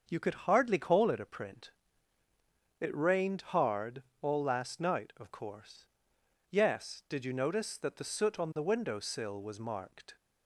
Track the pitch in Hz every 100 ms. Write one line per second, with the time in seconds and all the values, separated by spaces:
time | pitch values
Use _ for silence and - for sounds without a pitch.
0 | _ 165 185 - - 214 247 175 - 180
1 | 220 117 104 - 101 95 - _ _ _
2 | _ _ _ _ _ _ _ _ 165 -
3 | 165 190 190 190 - 180 131 104 110 127
4 | _ _ 147 147 143 123 127 - 175 147
5 | 104 - 110 - 107 104 - - _ _
6 | _ _ _ _ _ 190 208 113 - -
7 | _ 143 127 127 139 208 214 - 143 -
8 | 139 - 214 208 165 156 151 233 175 104
9 | - - 110 101 104 104 113 104 92 -
10 | - - _ _